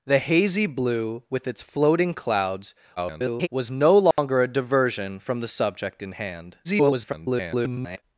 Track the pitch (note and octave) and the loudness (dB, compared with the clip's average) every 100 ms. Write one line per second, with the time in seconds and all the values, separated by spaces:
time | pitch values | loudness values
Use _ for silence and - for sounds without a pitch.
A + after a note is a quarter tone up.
0 | - C#3 D3 E3 G3+ F#3 G#3 C3 B2 A#2 | 2 0 4 2 4 0 -2 0 -2 0
1 | A2 A2+ _ B2+ - A#2 - C#3+ D3 E3 | -4 -8 _ -6 -4 -8 -8 2 4 4
2 | F3 - - G#2 F#2+ F#2+ G2 - _ F2+ | 0 -2 -2 0 0 -4 -10 -14 _ -6
3 | F2 D#2 B2 A#2 F3 B2+ A#2+ C3 D3+ G3 | -6 -4 -6 -4 -4 -4 -4 2 6 6
4 | F#3 D#3 C#3 C3 B2+ C3 A#2+ C3+ B2+ G#2+ | 6 2 2 2 2 0 2 2 2 0
5 | G2 G2 - A#2+ A#2 - G#2+ F#2+ G2+ - | -6 -8 -6 -4 -2 0 0 -2 -8 -8
6 | G2 F#2 G#2 E2+ F2 - E3 G#3 C#3+ B2+ | -12 -8 -8 -8 -16 -12 -4 2 4 2
7 | A2 D#2 E2+ B2 F2 A#2+ A#2+ B2 B2+ F2+ | -4 -6 -2 -2 -2 -2 -2 -4 -8 -12
8 | _ | _